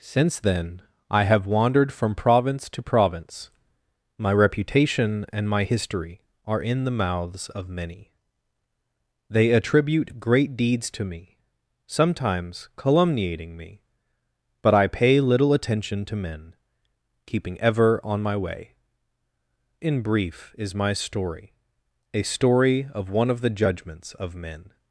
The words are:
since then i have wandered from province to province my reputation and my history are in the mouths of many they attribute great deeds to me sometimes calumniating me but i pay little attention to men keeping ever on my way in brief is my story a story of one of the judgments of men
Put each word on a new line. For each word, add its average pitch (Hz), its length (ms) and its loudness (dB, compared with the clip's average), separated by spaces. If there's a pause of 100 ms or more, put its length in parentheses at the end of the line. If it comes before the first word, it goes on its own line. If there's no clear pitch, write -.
since 160 360 0
then 87 420 -2 (300)
i 104 140 4
have 101 200 4
wandered 123 480 2
from 107 220 -2
province 123 560 2
to - 100 -10
province 90 680 -2 (680)
my 101 160 0
reputation 107 960 2
and 104 160 -4
my 104 160 0
history 98 640 -4 (220)
are 107 180 -4
in 127 220 -4
the 127 120 -4
mouths 90 520 -4
of 95 200 -10
many 87 440 -12 (1160)
they 113 220 4
attribute 147 720 2
great 131 340 2
deeds 120 380 0
to - 120 -8
me 85 340 -12 (460)
sometimes 95 920 -2
calumniating 101 800 0
me 82 260 -18 (800)
but 107 100 6
i 101 140 6
pay 127 320 4
little 135 340 4
attention 107 520 -2
to 107 120 -8
men 82 380 -10 (720)
keeping 92 340 -6
ever 113 460 2
on 104 160 -2
my 104 140 -2
way 90 380 -8 (1040)
in 147 220 -2
brief 107 560 -2
is 98 180 -8
my 101 160 0
story 95 640 -6 (600)
a 104 100 -2
story 131 680 2
of 98 200 -8
one 117 200 2
of 120 80 -2
the 120 160 -2
judgments 90 600 -4
of 90 200 -10
men 85 380 -14 (180)